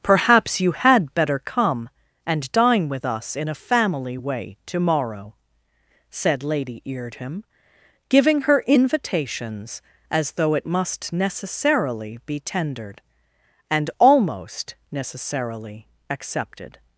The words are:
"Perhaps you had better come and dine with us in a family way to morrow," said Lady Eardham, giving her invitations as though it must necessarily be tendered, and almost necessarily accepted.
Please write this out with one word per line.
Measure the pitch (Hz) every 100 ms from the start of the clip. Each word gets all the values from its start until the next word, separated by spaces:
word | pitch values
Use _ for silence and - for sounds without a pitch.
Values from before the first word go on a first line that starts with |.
"Perhaps | - 196 - 233 - -
you | 185
had | - 254 247 147
better | - 151 139
come | - - 208 123 117 _ _ _
and | - 156 131
dine | 226 240 233 151
with | 135
us | 131 110 -
in | 135 156
a |
family | 151 - 247 214 147 127
way | 127 127 127 101 98
to | - 180
morrow," | 175 156 120 104 104 _ _ _ _ _ _ _ _
said | - - 135
Lady | 143 151 127 117
Eardham, | - 127 120 - 127 175 - _ _ _ _ _ _
giving | 269 262 302
her | 269 285
invitations | - 269 262 302 - 170 135 - 113 107 110 - _ _ _
as | 160 151
though | - 156
it | 151
must | - 180 185 - -
necessarily | 170 190 - 196 - 285 302 143 113 107 117
be | - 147
tendered, | - 185 156 123 104 - _ _ _ _ _ _ _
and | 156 151 -
almost | 247 285 185 101 85 - - - _
necessarily | 143 131 135 - 139 120 113 110 107 - _ _
accepted. | 139 - 147 113 - 85 - _